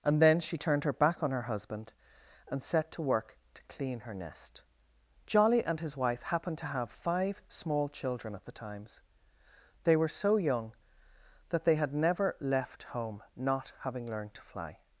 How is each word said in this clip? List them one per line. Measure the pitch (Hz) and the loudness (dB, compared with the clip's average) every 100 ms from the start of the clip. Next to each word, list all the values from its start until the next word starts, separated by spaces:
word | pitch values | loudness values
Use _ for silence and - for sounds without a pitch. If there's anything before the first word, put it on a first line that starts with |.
And | 147 151 | 2 6
then | 156 165 | 6 6
she | - 160 | 0 -2
turned | - 147 | 0 2
her | 147 | 0
back | 135 156 165 | 2 2 2
on | 143 | -2
her | 131 | -2
husband | 117 107 - 107 110 _ _ - - - - | -2 -6 -4 -8 -10 _ _ -20 -20 -20 -6
and | 139 | -2
set | - 165 156 | 2 0 0
to | - | -4
work | 147 117 - - _ | 2 2 0 -20 _
to | - | -20
clean | - - 135 120 | -18 -6 -4 -4
her | 117 | -6
nest. | 98 82 - - - _ _ _ _ _ _ | -8 -8 -8 -12 -14 _ _ _ _ _ _
Jolly | - 214 214 240 | 2 4 6 4
and | - 160 | 0 -4
his | 160 | -4
wife | 139 127 120 | 0 0 0
happened | - 170 - 156 | -2 -2 -2 -6
to | |
have | 147 139 120 | -4 -4 -4
five | - 170 180 190 202 - | -4 -2 0 -2 -4 -8
small | - 165 147 147 | -6 0 0 0
children | - 131 123 110 | -2 -4 -4 -6
at | 101 | -10
the | - | -12
times. | - 107 104 107 - _ _ _ _ - - - _ | -12 -10 -10 -12 -14 _ _ _ _ -20 -20 -20 _
They | - | 4
were | 160 160 | 4 4
so | - 202 214 | 2 4 4
young | 165 120 113 - _ - - - - - _ | 2 0 -4 -14 _ -20 -20 -20 -20 -20 _
that | 165 | 2
they | - | 4
had | 156 143 | 4 2
never | 147 160 160 196 - | 2 0 2 -2 -2
left | 139 135 131 - | 0 0 0 -10
home, | - 123 113 101 - | -8 -6 -4 -8 -14
not | - 131 135 - - | -4 -2 -2 -4 -8
having | 131 123 117 | -6 -6 -4
learned | 110 104 | -6 -6
to | - | -12
fly. | - 101 82 - _ _ | -12 -8 -8 -10 _ _